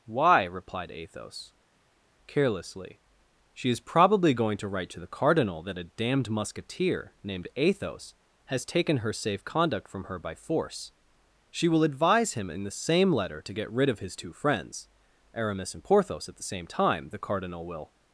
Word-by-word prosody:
"Why," 135 +10 +6
replied 90 -1 -9
Athos, 80 0 -13 0.7
carelessly, 125 -12 -2 0.5
"she 125 - -2
is 120 -1 +1
probably 175 - +6
going 110 -4 0
to 105 - -6
write 95 -3 -5
to - - -12
the 85 - -13
cardinal 130 - +2
that 95 -2 -7
a 90 - -8
damned 120 +6 -1
Musketeer, 105 -2 -3
named 95 -3 -7
Athos, 185 +8 -1 0.3
has 125 -1 -3
taken 170 -4 +2
her 110 -2 -3
safe 100 -3 -4
conduct 165 +1 0
from 95 -1 -10
her 95 -2 -8
by - - -9
force; - - -4 0.6
she 170 - +1
will 160 -1 +5
advise 165 +9 +4
him 100 -6 -6
in 95 +5 -8
the 100 - -7
same 175 - +4
letter 75 - -2
to - - -11
get 105 -1 -6
rid 135 +4 +3
of 120 -7 +1
his 95 -3 -10
two - - -11
friends, - - -2 0.4
Aramis 100 -5 -4
and - - -16
Porthos, 200 -1 +3
at - - -16
the - - -12
same 85 -4 -6
time. 70 - +1
The 105 - -12
cardinal 90 -4 -5
will 85 -1 -11
110 Hz, 175 wpm, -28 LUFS, 95-155 Hz, 0.7 s, Why